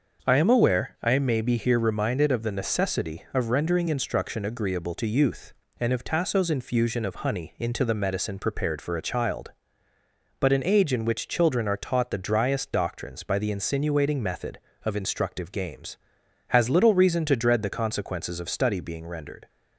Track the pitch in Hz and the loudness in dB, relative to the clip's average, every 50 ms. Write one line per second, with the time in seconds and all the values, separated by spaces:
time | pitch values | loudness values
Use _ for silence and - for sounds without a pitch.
0 | _ _ _ _ _ - 127 139 160 202 247 254 170 110 92 90 117 - _ _ | _ _ _ _ _ 2 2 4 4 4 6 6 6 6 4 2 0 -2 _ _
1 | - 117 127 139 139 127 117 113 110 120 120 117 - 123 123 120 113 113 107 107 | 0 0 2 2 2 2 0 2 2 2 0 2 2 2 2 4 4 2 0 0
2 | 104 113 127 135 147 143 135 110 110 107 101 95 95 - - - 185 - - 123 | -2 0 2 2 2 2 2 0 0 -2 -4 -2 -4 -2 -2 -2 -2 -2 -2 -4
3 | 95 82 78 80 - - - 135 120 113 120 143 156 165 180 175 175 165 151 131 | -4 -4 -6 -8 -12 -4 -2 -2 0 2 0 0 2 2 2 2 2 0 0 -2
4 | - - - 104 90 - - 110 101 104 117 117 107 95 92 90 82 85 85 - | -2 -2 -2 -2 -2 -2 -6 -4 -4 -4 -2 -2 -2 0 0 0 -2 -4 -4 -2
5 | 117 107 107 131 151 113 82 - - - - _ _ _ _ _ 120 117 127 123 | -2 0 2 2 2 2 0 -4 -16 -20 -20 _ _ _ _ _ 0 0 0 -2
6 | - - - 160 185 - - 196 185 165 160 135 - - 127 117 117 113 - 117 | -2 -4 -4 -2 -2 0 0 0 2 2 -2 -2 -2 0 2 2 2 2 0 -2
7 | 110 98 - - - 143 110 90 80 - _ _ 113 117 117 - 131 113 110 107 | -4 -4 -4 -2 -4 -2 -2 -2 -6 -10 _ _ -4 -4 0 0 0 0 2 0
8 | 101 95 92 90 - - 98 95 - 110 - - 101 85 78 73 - - 87 82 | 0 -2 -2 -2 -4 -4 -6 -4 -4 -2 -2 0 -2 -2 -2 -4 -4 -4 -4 -4
9 | - - - 123 120 107 78 58 - - - _ _ _ _ _ _ _ _ _ | -4 -4 -2 -2 -2 -2 -4 -6 -10 -14 -18 _ _ _ _ _ _ _ _ _
10 | _ _ _ _ _ _ _ _ - 135 135 135 135 185 208 208 185 139 131 117 | _ _ _ _ _ _ _ _ 2 4 4 2 2 4 4 4 4 4 0 0
11 | 110 113 113 - - - - - 175 160 131 120 110 104 101 - - - 131 127 | 2 0 -2 -2 -4 -6 0 2 2 4 4 2 0 0 -2 -2 -2 0 0 0
12 | 120 - - 98 90 - 107 107 120 135 139 131 - _ - 98 87 85 - - | 0 0 -4 -4 -2 0 0 2 2 2 0 -2 -4 _ 0 0 0 0 -4 -8
13 | - 67 65 - - - 98 101 104 107 104 98 - - 139 139 147 151 147 147 | -12 -12 -12 -12 -4 -2 -2 0 0 -2 -2 -2 -2 -2 -2 0 0 2 2 2
14 | 143 143 147 135 110 95 90 - - - - - _ _ _ _ - 110 101 104 | 2 2 0 -2 -2 -2 -4 -4 -8 -10 -10 -10 _ _ _ _ -6 -4 -2 -2
15 | 95 - - - 101 90 _ - 87 82 - 101 95 82 69 65 71 - - _ | -4 -4 -2 -2 -4 -4 _ -8 -8 -6 -4 -6 -6 -6 -8 -12 -14 -16 -16 _
16 | _ _ _ _ _ _ _ _ _ _ - 123 113 117 135 180 208 233 196 180 | _ _ _ _ _ _ _ _ _ _ 2 2 4 4 4 4 6 6 6 6
17 | 185 180 165 170 160 151 147 117 117 120 120 113 104 98 - - 113 110 - - | 4 4 4 0 0 0 0 2 4 2 2 2 0 -4 -4 -2 -4 -2 -2 -4
18 | 98 - 95 85 - - 87 85 87 - - - 135 120 104 92 80 85 82 82 | -4 -4 -6 -6 -4 -6 -6 -6 -6 -6 -4 -2 0 0 0 -2 -4 -6 -8 -8
19 | 80 85 87 82 73 - 50 50 - _ _ _ _ _ _ | -8 -8 -8 -8 -8 -10 -14 -16 -18 _ _ _ _ _ _